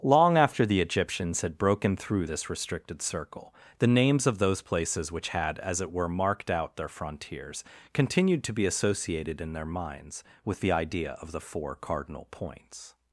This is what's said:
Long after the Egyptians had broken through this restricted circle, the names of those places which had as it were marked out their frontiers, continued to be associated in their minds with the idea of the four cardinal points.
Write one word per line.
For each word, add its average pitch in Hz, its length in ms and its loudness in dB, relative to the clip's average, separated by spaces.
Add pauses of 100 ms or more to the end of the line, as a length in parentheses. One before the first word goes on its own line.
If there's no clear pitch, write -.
Long 160 320 8
after 143 300 6
the 101 160 4
Egyptians 85 600 0
had 82 180 -4
broken 101 360 4
through 95 300 -2
this 78 260 -6
restricted 85 540 -8
circle, - 500 -8 (260)
the 117 100 6
names 135 380 6
of 107 120 2
those 98 240 2
places 82 480 -2
which 82 180 -6
had 80 300 -2
as 92 220 -4
it 85 100 -4
were 87 160 0
marked 95 420 0
out 85 280 -2
their 78 100 -6
frontiers, 73 760 -10 (280)
continued 170 520 2
to 117 80 -6
be 104 120 0
associated 82 760 -2
in 80 140 -6
their 78 100 -6
minds 78 580 -8 (220)
with 101 160 -4
the 95 100 2
idea 82 500 -2
of 80 120 -14
the 80 80 -6
four 73 340 -6
cardinal - 560 -6
points. - 640 -14 (180)